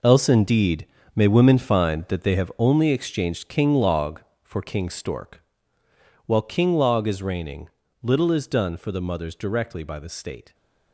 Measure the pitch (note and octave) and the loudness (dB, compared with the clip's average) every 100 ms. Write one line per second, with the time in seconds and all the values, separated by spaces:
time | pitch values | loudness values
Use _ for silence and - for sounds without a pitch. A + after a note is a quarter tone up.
0 | A#2+ C3+ - A#2 G2 A2+ F#2+ D#2+ - _ | 6 4 6 4 4 2 2 0 -8 _
1 | _ - G2+ A2 B2+ C3 - G2 E2+ D#2 | _ 2 4 6 6 4 2 2 2 -2
2 | F2 F2+ G2+ F#2 F2 - A#2+ D3+ D#3 C3 | -4 -4 -2 -2 -2 -2 0 2 0 -2
3 | - - F2 E2 - - D3 C#3+ G2+ D#2 | -4 -4 -4 -4 -6 -2 2 2 2 0
4 | D2+ D#2 _ _ _ G2+ - G#2 F2+ - | -2 -8 _ _ _ -10 -6 -6 -6 -8
5 | - C2 - - _ _ _ _ _ _ | -10 -10 -12 -20 _ _ _ _ _ _
6 | _ _ - A2 - - F3+ E3+ C3 A#2 | _ _ -2 -2 -2 -2 0 2 2 0
7 | G#2+ G2 G2 F2+ D#2 C#2+ D2+ _ _ _ | -2 -4 -6 -6 -8 -12 -16 _ _ _
8 | A#2 C3+ E3+ D#3+ - B2+ F#2 E2+ - F#2 | -2 0 2 -2 -2 -2 -2 -6 -8 -6
9 | F2+ F2 E2 - G2+ A#2 A2+ E2+ D#2 D2+ | -4 -6 -8 -8 -6 -4 -6 -10 -10 -12
10 | D#2+ - - B1 _ _ _ _ _ | -12 -14 -14 -14 _ _ _ _ _